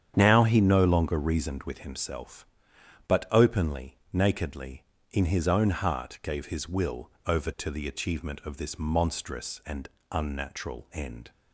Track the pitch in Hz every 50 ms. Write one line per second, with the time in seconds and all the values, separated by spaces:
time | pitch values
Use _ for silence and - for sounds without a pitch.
0 | _ _ - 104 101 107 110 117 117 113 117 113 101 95 98 95 92 90 87 85
1 | 82 78 85 78 71 80 82 80 67 78 69 69 - 69 67 - - 71 67 -
2 | - - 69 62 62 - - - - _ _ _ _ _ _ _ - - - _
3 | _ - 95 90 - - 113 113 120 113 - 107 85 78 71 65 65 67 _ _
4 | _ _ - 92 98 101 92 - 87 71 69 69 67 65 65 - _ _ _ _
5 | _ _ - 104 92 80 98 90 78 90 87 101 110 104 87 - - 90 73 64
6 | 62 - - - - 82 76 71 69 - 90 73 - - 87 95 90 76 60 62
7 | 65 _ _ _ _ - 85 80 73 - 78 - - - 73 73 71 71 - -
8 | - 92 85 73 76 76 73 71 - 76 71 - 76 73 - - 78 76 80 82
9 | 85 85 - - - - 69 62 - - - - _ - 76 71 69 - _ _
10 | _ _ - 82 76 73 71 69 69 69 - - - 78 62 58 - _ - 82
11 | 71 64 58 58 58 - _ _ _ _